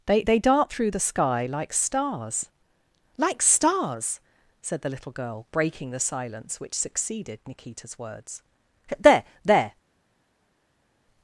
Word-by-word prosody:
They 205 Hz, +2 st, +3 dB
they 225 Hz, +1 st, +3 dB
dart 265 Hz, +6 st, +4 dB
through 220 Hz, -3 st, -2 dB
the 200 Hz, -1 st, -6 dB
sky 125 Hz, -6 st, 0 dB
like 150 Hz, +2 st, -7 dB
stars, 270 Hz, +1 st, -1 dB, 0.7 s
like -, -, -1 dB
stars!" 350 Hz, +4 st, +4 dB, 0.4 s
said 170 Hz, -, -7 dB
the 145 Hz, -, -4 dB
little 135 Hz, 0 st, -11 dB
girl, 115 Hz, -3 st, -10 dB
breaking 160 Hz, -4 st, -3 dB
the 130 Hz, -, -8 dB
silence 125 Hz, -5 st, -5 dB
which -, -, -11 dB
succeeded 205 Hz, -, -4 dB
Nikita's 125 Hz, -4 st, -15 dB
words." -, -, -13 dB, 0.6 s
There, -, -, +8 dB, 0.2 s
there -, -, +4 dB
155 Hz, 125 wpm, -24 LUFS, -, 0.7 s, There